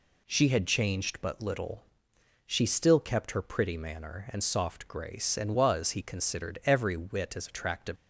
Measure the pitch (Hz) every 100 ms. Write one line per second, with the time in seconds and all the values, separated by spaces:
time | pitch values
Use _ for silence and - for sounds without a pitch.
0 | _ _ _ - 147 123 90 - 104 95
1 | - - 92 - 104 92 87 104 _ _
2 | _ _ _ _ - - 117 - 165 156
3 | - 117 - - - - 92 82 78 78
4 | 78 85 98 104 - - 85 - - -
5 | 80 - - - 104 110 135 82 82 104
6 | - 92 - 85 85 - - 139 107 85
7 | 90 98 87 - - - 92 85 - 82